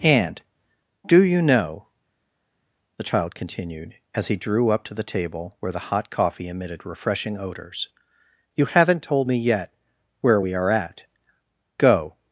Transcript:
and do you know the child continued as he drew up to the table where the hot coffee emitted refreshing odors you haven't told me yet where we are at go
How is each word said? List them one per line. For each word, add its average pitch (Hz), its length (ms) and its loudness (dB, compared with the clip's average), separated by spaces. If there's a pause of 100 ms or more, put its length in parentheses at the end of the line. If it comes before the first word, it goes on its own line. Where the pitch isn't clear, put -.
and 120 400 2 (640)
do 175 180 6
you 180 180 2
know 101 460 0 (1120)
the 104 60 -10
child 87 300 -2
continued 85 640 -10 (180)
as 104 140 -4
he 104 80 0
drew 110 340 -2
up 107 160 0
to - 80 -14
the 104 100 -6
table 85 560 -8
where 92 120 -6
the 87 180 -10
hot 104 200 -2
coffee 90 380 -2
emitted 90 380 -10
refreshing 101 520 -6
odors - 520 -10 (640)
you 143 120 2
haven't 170 360 4
told 135 260 0
me 123 120 0
yet 113 360 -2 (480)
where 110 200 4
we 92 160 0
are 92 160 0
at 98 340 -4 (720)
go 95 400 4 (160)